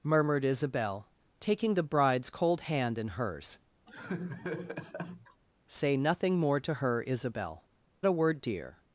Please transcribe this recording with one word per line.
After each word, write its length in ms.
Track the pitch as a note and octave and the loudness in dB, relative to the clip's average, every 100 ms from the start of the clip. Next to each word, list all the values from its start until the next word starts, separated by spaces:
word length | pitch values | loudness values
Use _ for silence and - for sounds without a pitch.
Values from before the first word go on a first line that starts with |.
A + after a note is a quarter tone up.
murmured 400 | D3+ D#3 D3+ C#3+ | 4 4 4 2
Isabel, 680 | C3+ C3 C#3+ B2+ G#2+ G2 - _ _ _ | 2 0 0 -2 -2 -4 -12 _ _ _
taking 340 | - G#3 A3 | -2 2 2
the 100 | F#3 | 2
bride's 460 | D#3 D3+ C#3 B2+ B2+ | 2 4 6 4 -2
cold 340 | - E3+ E3+ | 0 2 2
hand 360 | - D3 B2 A2+ | 0 0 0 -2
in 120 | A2 | -4
hers. 480 | F2 A2 D2+ - - _ _ - - - F3 F3 B2+ F3+ E3 F3+ - - - E3+ F3+ - _ _ _ _ | -2 -4 -4 -12 -18 _ _ -20 -16 -8 -6 -6 -8 -8 -8 -8 -10 -10 -10 -10 -12 -20 _ _ _ _
"Say 280 | - C#3+ C3+ | -4 0 2
nothing 420 | D3 F3 F#3 F3+ | 2 2 2 2
more 220 | D3+ C#3 | 2 2
to 140 | C#3 | 0
her, 280 | D3 C3 A#2 | -2 0 0
Isabel." 600 | A#2+ B2+ B2 A2 F2+ D#2+ _ _ _ _ G3 | -2 -2 -2 -4 -6 -8 _ _ _ _ 0
"A 60 | |
word, 300 | F3 D#3+ D#3 | 4 2 2
dear." 360 | B2 F#2 C2 - _ | -4 -4 -6 -16 _